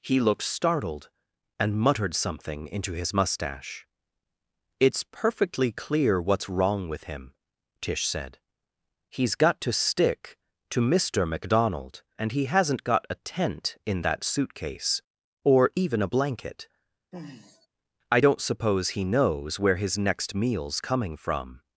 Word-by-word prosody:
He 130 - +2
looked 110 -4 +2
startled 150 - -1 0.5
and 105 0 +1
muttered 110 - +2
something 75 -1 -3
into 100 +1 -5
his 85 +2 -3
mustache. 95 -2 -2 0.9
"It's 135 - +4
perfectly 180 - 0
clear 140 -3 +1
what's 95 +2 0
wrong 95 0 0
with 75 - -7
him," 65 -4 -12 0.5
Tish - - -1
said. - - -5 0.7
"He's - - 0
got - - +4
to - - -1
stick - - +1 0.3
to - - +1
Mister 125 - +2
McDonald, 80 - -1 0.2
and 110 0 -3
he 140 +1 0
hasn't 150 - +2
got - - +2
a - - -4
tent - - -4
in 95 -4 -2
that 80 -1 -1
suitcase, - - -1 0.4
or 130 -2 +7
even 175 - 0
a 100 - +1
blanket. 130 +3 -3 1.4
I 120 - +7
don't 140 +3 +5
suppose 105 -6 0
he 100 - -3
knows 90 - +1
where 100 -2 +3
his 100 0 -1
next 100 -1 -1
meal's 100 -9 -2
coming 120 -12 -2
from." 65 -4 -6
105 Hz, 135 wpm, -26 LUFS, 85-130 Hz, 1.4 s, or